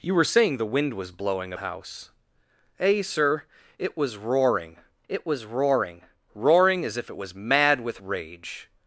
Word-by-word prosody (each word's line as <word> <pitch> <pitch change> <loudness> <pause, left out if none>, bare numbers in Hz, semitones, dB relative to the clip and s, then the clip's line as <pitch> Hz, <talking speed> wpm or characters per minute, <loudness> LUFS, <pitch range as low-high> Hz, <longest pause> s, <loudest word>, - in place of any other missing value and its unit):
You 185 +3 -1
were 165 - +6
saying 215 - +4
the 115 - -2
wind 135 +3 -1
was 95 -1 -8
blowing 95 0 -4
house." - - -10 0.7
"Eh, 200 +2 +3
sir, 155 -6 0 0.3
it 185 -2 -5
was 135 -7 -2
roaring 115 -7 0 0.3
it - - -6
was 145 -7 -2
roaring! 120 -7 0 0.3
roaring 180 - +5
as 115 - -5
if 120 - -6
it - - -11
was 95 -2 -9
mad 140 +8 +4
with 115 -4 -7
rage! 85 -3 -9
130 Hz, 160 wpm, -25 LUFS, 100-150 Hz, 0.7 s, were